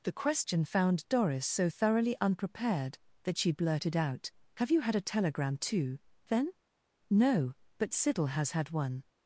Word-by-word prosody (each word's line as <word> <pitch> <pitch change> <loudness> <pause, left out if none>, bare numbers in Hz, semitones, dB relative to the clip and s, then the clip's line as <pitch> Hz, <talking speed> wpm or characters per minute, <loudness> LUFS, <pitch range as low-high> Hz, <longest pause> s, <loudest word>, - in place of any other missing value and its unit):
The - - -2
question 280 - +1
found 185 -1 +1
Doris 180 - +2
so 180 -2 +2
thoroughly 225 +7 +2
unprepared 190 - -1 0.2
that 180 -2 -2
she 175 - +2
blurted 160 +1 -1
out: 145 -6 -2 0.3
"Have 245 +4 -1
you 330 -1 +5
had 225 -3 -1
a 210 - +1
telegram, 150 -9 -1
too, 145 - -2 0.3
then?" 260 +10 +1 0.6
"No. 200 - +4 0.2
But 220 - -2
Siddle 275 - +3
has 145 0 -1
had 160 -1 -3
one 135 -4 -4
175 Hz, 155 wpm, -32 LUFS, 150-225 Hz, 0.6 s, you